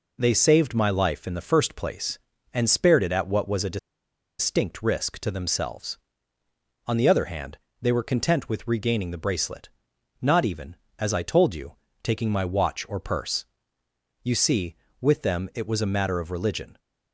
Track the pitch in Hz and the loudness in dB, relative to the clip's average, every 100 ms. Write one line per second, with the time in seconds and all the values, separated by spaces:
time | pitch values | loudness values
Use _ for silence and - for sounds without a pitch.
0 | _ - 120 113 - 156 139 113 104 95 | _ -2 0 2 6 6 4 0 2 2
1 | 92 73 - 87 - 160 - - 82 - | 0 0 -6 -6 2 2 2 -4 -8 -6
2 | - - _ _ _ 127 117 - 175 156 | -10 -10 _ _ _ -2 0 2 6 6
3 | 90 92 90 101 - 101 95 95 _ _ | 4 0 2 0 0 -2 -2 -6 _ _
4 | _ _ _ - - - 95 - 113 95 | _ _ _ -8 -2 0 -2 -2 -2 -2
5 | - - 110 95 90 - 71 - - - | -4 -6 -6 -4 -4 -4 -4 -8 -14 -14
6 | _ _ _ _ _ _ _ _ - 117 | _ _ _ _ _ _ _ _ -2 2
7 | 123 113 80 82 69 - _ _ 120 120 | 4 4 2 -6 -10 -14 _ _ 0 0
8 | - 123 - 160 - 107 - 120 117 117 | 0 -2 2 0 0 -6 -2 -2 0 -2
9 | 90 85 98 92 - - - _ _ _ | -2 -4 -4 -2 -4 -8 -16 _ _ _
10 | _ _ 127 175 131 78 69 87 _ _ | _ _ 2 2 2 -4 -10 -16 _ _
11 | 107 95 87 165 170 80 67 - _ _ | -2 -2 2 4 4 0 -12 -16 _ _
12 | - 110 110 101 92 95 85 - - 98 | -4 -2 0 0 0 0 0 -2 -8 -8
13 | - 82 - - - _ _ _ _ _ | -4 -4 -4 -8 -8 _ _ _ _ _
14 | _ _ 123 117 - 117 87 _ _ _ | _ _ -4 0 2 0 -2 _ _ _
15 | 131 147 104 87 95 - 107 110 104 101 | 0 2 0 0 -4 -6 -4 -2 0 0
16 | 98 90 82 90 104 - - - _ _ | 0 -2 -2 -2 -2 -4 -10 -18 _ _
17 | _ | _